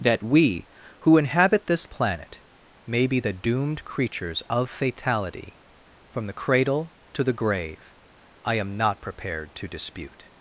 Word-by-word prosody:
That 115 Hz, -3 st, +3 dB
we, 120 Hz, -, +4 dB, 0.3 s
who 160 Hz, 0 st, +8 dB
inhabit 180 Hz, +8 st, +4 dB
this 170 Hz, -1 st, +1 dB
planet, -, -, -4 dB, 0.5 s
may 120 Hz, +2 st, +2 dB
be 130 Hz, -1 st, +1 dB
the 105 Hz, -5 st, -2 dB
doomed 130 Hz, +10 st, -2 dB
creatures 90 Hz, -, -3 dB
of 120 Hz, +2 st, 0 dB
fatality, 125 Hz, -7 st, -3 dB, 0.5 s
from 115 Hz, -, -6 dB
the 100 Hz, -, -8 dB
cradle 135 Hz, +5 st, +1 dB, 0.2 s
to 140 Hz, -, 0 dB
the 130 Hz, -1 st, +1 dB
grave, 100 Hz, -9 st, -3 dB, 0.5 s
I 115 Hz, -, 0 dB
am 100 Hz, -2 st, -3 dB
not 110 Hz, -2 st, +1 dB
prepared 80 Hz, -5 st, -8 dB
to -, -, -7 dB
dispute. -, -, -7 dB
120 Hz, 145 wpm, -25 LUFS, 100-140 Hz, 0.5 s, who